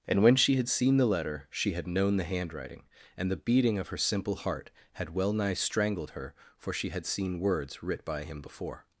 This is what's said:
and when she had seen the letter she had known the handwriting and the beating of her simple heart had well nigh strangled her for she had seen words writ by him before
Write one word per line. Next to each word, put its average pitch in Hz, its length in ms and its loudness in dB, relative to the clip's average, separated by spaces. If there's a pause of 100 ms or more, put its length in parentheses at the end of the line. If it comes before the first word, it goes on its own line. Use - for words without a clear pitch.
and 98 160 4
when 120 120 10
she 135 200 4
had 123 120 0
seen 135 300 2
the 131 80 4
letter 78 440 0
she - 240 -2
had 82 140 -4
known 98 300 2
the 92 60 0
handwriting 80 600 -6 (320)
and 95 140 -2
the 92 80 0
beating 120 400 4
of 92 120 -4
her 90 80 -6
simple 101 380 0
heart 80 360 -6 (220)
had 80 200 -6
well 95 200 0
nigh 101 200 0
strangled 98 580 0
her 69 220 -8 (240)
for - 160 -6
she - 160 -4
had 82 160 -6
seen 92 340 -2
words 85 440 -2
writ 87 220 -4
by 76 180 -4
him 76 180 -8
before 69 440 -10 (160)